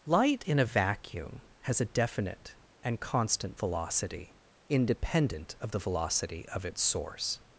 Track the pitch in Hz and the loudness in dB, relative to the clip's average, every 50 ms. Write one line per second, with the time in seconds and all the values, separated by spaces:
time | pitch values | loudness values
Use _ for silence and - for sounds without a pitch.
0 | _ 147 160 190 247 294 285 240 - 165 151 143 131 120 - 107 95 95 104 - | _ 4 4 6 6 4 2 0 0 2 4 4 4 4 4 2 2 2 0 -2
1 | - - - 85 73 - - - - - - _ - - 120 - 123 113 - 123 | -6 -10 -8 -8 -8 -8 -12 -14 -16 -18 -20 _ -2 -2 0 0 0 0 2 0
2 | 117 117 - - 104 90 - - - - - - - - _ _ - 123 117 110 | 0 2 0 -2 -2 -2 -4 -8 -14 -20 -20 -20 -20 -20 _ _ -4 -4 -4 -4
3 | - - - 127 113 107 - - - 92 92 - - 92 87 82 85 - - - | -4 0 2 2 2 2 0 -2 -4 -8 -4 -2 -2 0 0 -2 -2 -2 -2 -2
4 | - 92 92 85 85 - - - _ _ _ _ _ _ 147 135 123 113 117 - | -2 -2 -6 -10 -12 -14 -18 -20 _ _ _ _ _ _ 2 4 4 4 2 0
5 | - - - 165 151 120 - 78 82 - - - - 113 - 101 - 101 90 82 | 0 2 4 2 2 2 0 -4 -8 -12 -10 -8 -6 -4 -4 -2 0 0 0 0
6 | 82 80 - - - 80 82 82 - - - 98 95 87 - - - - - 87 | 0 0 0 -2 -2 -2 -6 -10 -10 -6 -6 -6 -6 -6 -4 0 0 0 0 0
7 | 73 - - - - - - - - - - | -4 -4 -6 -6 -4 -6 -6 -6 -10 -20 -20